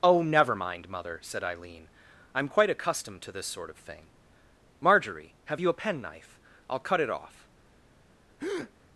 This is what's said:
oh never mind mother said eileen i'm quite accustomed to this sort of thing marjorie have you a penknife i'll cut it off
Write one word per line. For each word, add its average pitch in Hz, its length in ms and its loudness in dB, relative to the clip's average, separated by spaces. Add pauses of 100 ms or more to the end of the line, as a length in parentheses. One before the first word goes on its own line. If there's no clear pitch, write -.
oh 180 200 8
never 151 320 6
mind 90 340 -8
mother 87 320 -6
said 101 220 -6
eileen 87 480 -8 (420)
i'm 139 140 0
quite 208 240 4
accustomed 117 500 -4
to - 100 -12
this 92 140 -8
sort 85 240 -8
of 78 80 -18
thing 78 320 -18 (720)
marjorie 113 640 2
have 151 180 -6
you 180 80 2
a 165 60 4
penknife 110 680 -8 (300)
i'll 131 100 -4
cut 175 220 0
it 123 80 0
off - 400 -8 (1500)